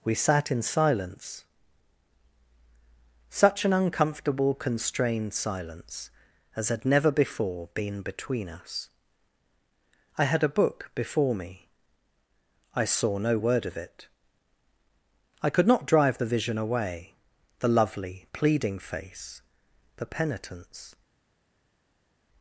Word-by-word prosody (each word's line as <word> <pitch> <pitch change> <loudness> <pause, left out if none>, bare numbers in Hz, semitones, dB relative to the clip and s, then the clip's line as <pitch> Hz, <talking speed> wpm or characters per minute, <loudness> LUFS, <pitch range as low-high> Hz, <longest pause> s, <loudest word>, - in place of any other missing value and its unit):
We 110 0 0
sat 145 +3 +3
in 130 -5 0
silence 115 - 0 1.9
such 200 +1 +5
an 200 - +3
uncomfortable 155 -6 +1
constrained 115 -4 -2
silence, 90 -6 -6 0.5
as 110 -1 0
had 115 -1 -2
never 145 +4 +5
before 90 - -1
been 100 -1 -5
between 100 +2 -6
us. 85 +1 -9 1.3
I 150 - +4
had 160 +3 +1
a 150 - +4
book 145 - 0
before 125 +2 +1
me. 90 -3 -10 1.1
I - - +2
saw 100 - +1
no 115 +2 +1
word 120 +2 +1
of - - -8
it. - - -12 1.4
I 150 - +3
could 180 +7 +3
not 250 -1 +5
drive 145 -6 +5
the 125 - -2
vision 115 0 -1
away 110 -6 -4 0.4
the 125 - 0
lovely, 100 -6 0
pleading 150 -10 +1
face, 60 -8 -10 0.6
the - - -7
penitence. 110 - -7
115 Hz, 110 wpm, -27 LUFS, 100-145 Hz, 1.9 s, such